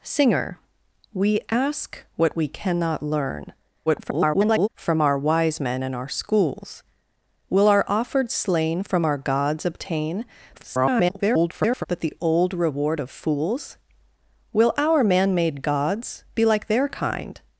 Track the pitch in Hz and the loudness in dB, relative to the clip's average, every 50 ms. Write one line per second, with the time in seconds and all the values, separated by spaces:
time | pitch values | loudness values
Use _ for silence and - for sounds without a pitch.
0 | _ - - - 285 254 180 131 - - - _ _ _ _ _ _ _ _ _ | _ -6 0 2 4 4 4 2 0 -4 -8 _ _ _ _ _ _ _ _ _
1 | _ _ - 185 196 208 214 - - - 220 240 269 285 302 - - - - - | _ _ -4 -2 0 0 0 0 -2 -2 -2 0 0 -2 -4 -6 -10 -12 -14 -20
2 | - _ _ - 165 160 - 165 160 147 - - - 190 175 175 170 165 160 - | -20 _ _ 0 0 0 2 0 -2 -2 -4 -6 -2 -2 0 0 0 -2 -2 -4
3 | 151 147 151 151 139 135 73 73 - - - _ _ _ _ _ _ 160 156 - | -2 -2 -2 -2 -2 -4 -6 -8 -10 -14 -18 _ _ _ _ _ _ 0 0 0
4 | - - - 147 156 151 151 185 214 214 220 160 185 220 _ - - - 160 160 | -2 -4 0 0 2 2 2 2 2 2 4 2 2 0 _ -4 -2 0 2 2
5 | 156 143 143 139 139 151 160 165 165 160 151 - 147 123 127 127 131 131 131 123 | 2 2 2 2 2 2 2 2 2 0 0 -2 -4 -2 -2 -2 -4 -4 -4 -6
6 | 127 139 - - - - 214 214 185 143 - - - - - - _ _ _ _ | -8 -8 -8 -10 -4 0 2 2 2 2 -2 -6 -14 -18 -18 -20 _ _ _ _
7 | _ _ _ _ _ _ _ _ _ _ 180 196 202 208 202 202 - - 202 214 | _ _ _ _ _ _ _ _ _ _ 2 4 6 6 4 4 2 0 -2 -2
8 | 240 - - 269 262 226 - - - - 175 165 160 160 160 175 202 - - 175 | -2 0 0 -2 0 0 -4 -6 -2 0 0 2 2 0 0 -2 -2 -2 0 0
9 | 170 156 147 139 135 - 135 139 143 147 156 156 - 175 165 - - - 175 151 | 2 0 0 -2 -2 -2 0 0 0 -2 -2 -2 -4 -6 -6 -6 -8 -6 -4 -4
10 | 151 156 170 202 247 _ - - - - - - - - - - 127 269 254 233 | -2 -2 -4 -6 -8 _ -16 -20 -20 -20 -20 -20 -20 -6 -2 0 0 2 2 2
11 | 180 175 - - 202 208 240 165 170 170 - - - 220 254 - - - 180 - | 2 0 0 0 0 0 2 2 0 -2 -2 -2 -2 -2 0 -2 -4 -6 -4 -4
12 | - 156 - _ 180 160 160 165 180 180 185 170 175 156 135 143 147 151 160 156 | -4 -6 -6 _ -2 0 2 2 2 0 0 -2 -2 -2 0 -2 -2 -2 -2 -2
13 | 127 123 - - - 160 151 143 151 180 233 294 - - - _ _ _ _ _ | -4 -8 -10 -6 -4 -2 -2 0 0 -2 -2 -4 -6 -14 -20 _ _ _ _ _
14 | _ _ _ _ _ _ _ _ _ _ - 208 226 240 - - 294 311 330 302 | _ _ _ _ _ _ _ _ _ _ 2 2 2 4 2 2 2 2 4 4
15 | 240 202 180 180 190 202 185 175 170 165 143 143 131 147 147 139 143 156 196 220 | 4 4 4 4 4 2 2 2 0 0 -2 -2 -4 -2 0 0 0 -2 -2 -4
16 | 240 - - - _ _ _ - 220 220 220 208 - - 214 247 277 269 - - | -6 -12 -14 -16 _ _ _ 2 2 2 2 0 0 -2 0 0 0 -2 -4 -6
17 | - 117 95 - 151 - - - _ _ _ | -4 -4 -4 -6 -8 -10 -14 -16 _ _ _